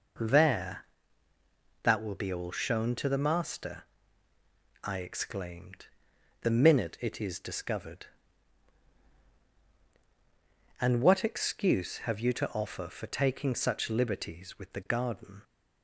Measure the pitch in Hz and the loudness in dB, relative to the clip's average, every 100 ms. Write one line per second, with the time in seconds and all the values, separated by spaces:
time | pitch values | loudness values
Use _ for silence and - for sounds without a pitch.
0 | _ - 110 135 160 101 90 90 - _ | _ -4 4 6 6 2 -2 -8 -14 _
1 | _ _ _ _ _ _ _ _ 117 110 | _ _ _ _ _ _ _ _ 0 0
2 | 110 95 95 90 87 - - 113 117 123 | -2 -4 -2 -2 -4 -4 0 2 2 0
3 | 139 135 147 170 165 - - 85 - _ | 0 0 2 0 -2 -8 -8 -10 -14 _
4 | _ _ _ _ _ _ _ _ - 95 | _ _ _ _ _ _ _ _ -6 -4
5 | 90 - - 101 90 87 90 92 - _ | -4 -6 -6 -4 -6 -8 -14 -16 -20 _
6 | _ _ _ _ 117 117 151 143 87 - | _ _ _ _ 2 6 8 6 2 -4
7 | 113 - 104 87 - - - 107 85 85 | -6 -4 -6 -4 -8 -6 -4 -6 -6 -14
8 | - _ _ _ _ _ _ _ _ _ | -16 _ _ _ _ _ _ _ _ _
9 | _ - _ _ _ _ _ _ _ _ | _ -20 _ _ _ _ _ _ _ _
10 | _ _ _ _ _ _ _ - 127 120 | _ _ _ _ _ _ _ 0 2 6
11 | 139 190 - - - - 196 107 90 - | 6 6 2 -2 -6 0 2 2 0 -6
12 | - 104 120 123 - 110 104 - 85 - | -4 0 0 0 -2 -2 -4 -6 -10 -8
13 | 107 - 139 - 139 123 - 110 - 113 | -10 0 0 0 -4 0 -2 -2 -2 0
14 | 120 101 - 82 92 - 95 - - 120 | 0 -2 -6 -10 -14 -12 -10 -10 -4 -2
15 | 123 107 - 98 - _ _ _ | -2 -4 -10 -18 -20 _ _ _